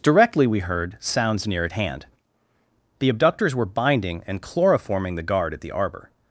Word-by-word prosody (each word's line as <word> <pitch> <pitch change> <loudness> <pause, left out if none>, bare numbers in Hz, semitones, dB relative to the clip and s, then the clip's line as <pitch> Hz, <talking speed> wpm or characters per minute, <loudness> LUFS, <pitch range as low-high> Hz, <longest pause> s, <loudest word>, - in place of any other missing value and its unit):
Directly 150 - +6
we 110 -2 +1
heard 90 -1 -4
sounds 110 -5 -1
near 90 -5 -1
at 85 - -4
hand. 105 -3 -4 0.9
The 135 -1 +3
abductors 150 +5 +3
were 120 -2 -1
binding 95 -5 0
and 95 -1 -7
chloroforming 100 - +1
the 85 - -6
guard - - -1
at - - -12
the - - -11
arbor. - - -5
110 Hz, 170 wpm, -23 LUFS, 90-135 Hz, 0.9 s, Directly